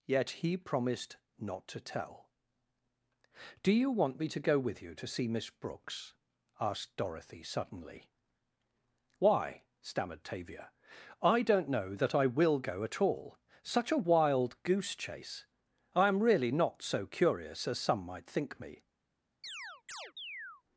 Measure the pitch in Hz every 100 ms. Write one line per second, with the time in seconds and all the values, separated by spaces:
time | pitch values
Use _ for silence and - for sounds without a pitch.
0 | - 135 127 - 165 180 - 135 123 123
1 | - - _ _ 104 92 - - - 123
2 | 87 - _ _ _ _ _ _ _ _
3 | _ _ _ - - - 190 220 269 226
4 | 143 135 156 156 160 147 123 - 85 80
5 | - - 117 113 - _ 110 - - -
6 | - _ _ _ _ _ 110 98 - -
7 | 98 80 - - 82 - - 95 78 -
8 | - _ _ _ _ _ _ _ _ _
9 | _ _ 196 160 73 - _ _ - -
10 | 90 80 - 101 87 - - _ _ -
11 | - - 175 233 226 196 147 127 95 98
12 | 135 147 135 120 165 143 131 92 110 -
13 | 98 67 - - _ _ - 240 233 311
14 | 170 170 151 135 123 - - 196 - -
15 | - 73 - - - _ _ _ _ 180
16 | 202 196 226 185 120 143 151 - - 120
17 | 98 - 175 95 78 - - 120 - 113
18 | 87 90 - 165 139 - 76 73 _ _
19 | _ _ _ _ 960 1077 932 605 - -
20 | 508 - 1077 1077 - 1077 _